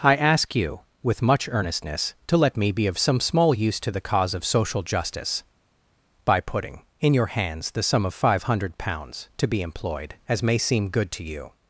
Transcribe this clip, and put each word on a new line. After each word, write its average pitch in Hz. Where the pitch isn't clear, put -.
I 143
ask 151
you, 87
with 120
much 127
earnestness, -
to 170
let 151
me 104
be 101
of 92
some 131
small 165
use 107
to 113
the 95
cause 92
of 90
social 110
justice, -
by 95
putting, 110
in 147
your 117
hands 85
the 107
sum 110
of 92
five 104
hundred 101
pounds, 76
to 131
be 107
employed 78
as 117
may 117
seem 104
good 104
to -
you. 78